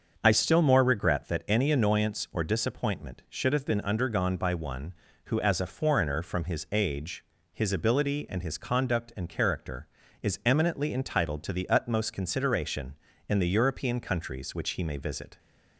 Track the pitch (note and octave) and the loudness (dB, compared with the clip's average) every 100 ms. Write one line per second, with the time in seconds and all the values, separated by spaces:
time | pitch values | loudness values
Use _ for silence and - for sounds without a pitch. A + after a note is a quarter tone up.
0 | _ _ A2+ G#2+ - D#3+ D3+ C3 B2+ A2 | _ _ 2 4 4 4 6 6 6 2
1 | F#2 D2 - E2+ - A2 C#3+ D3 G#2 G#2+ | 2 2 0 -4 2 2 2 2 4 4
2 | G#2+ G#2+ - - E2 A2 C3 - A2+ F#2 | 2 -2 -6 -4 0 0 -2 -2 -4 -2
3 | C#2 B1 _ - C3 C#3+ - G3+ G2+ A2 | -6 -12 _ -2 0 0 0 -2 0 0
4 | B2+ G#2 F#2 F2+ F#2 F2 D2+ C2 D#2 - | 0 0 0 0 0 -2 -4 -6 -8 -12
5 | _ _ - A2 G#2 F#2 F2+ - D#3 C3+ | _ _ -4 0 0 0 -4 -2 0 2
6 | D#2 C#2+ E2+ F2+ E2 D#2+ - G#2+ F#2 C#2+ | 2 -2 -2 -4 -2 -4 -2 -2 0 -2
7 | D2+ - _ _ _ - G#2 F#2 F#2 C3 | -6 -12 _ _ _ -4 -2 0 2 2
8 | C#3+ C#3+ - F#2 E2 - - B2 B2+ A#2 | 0 -4 -4 -6 -6 -8 -2 -2 0 -2
9 | - - E2+ - G#2+ E2+ - B1+ - _ | -2 -8 -6 -2 -2 -2 -6 -10 -12 _
10 | _ _ G#2 - A#2 C#3+ E3+ - D3 B2+ | _ _ -4 0 2 2 2 0 -4 -2
11 | C3 - D#2+ D2+ - F2+ F2+ A#2+ - A2+ | -2 0 0 -2 -2 -4 2 0 2 -2
12 | A2 - F#2 C3 C3 G2+ D2 - C2 C2+ | -2 -4 -4 -2 0 0 -2 -6 -8 -12
13 | _ _ - G2+ F2 G2 C3 C3 C3 A#2+ | _ _ -2 2 4 4 2 0 -2 -4
14 | - F2 - C2 - E2 D#2 - E2 C#2+ | -2 -4 -4 -8 -6 -6 -4 -4 -2 -2
15 | D#2 D2 - - _ _ _ | -4 -6 -10 -18 _ _ _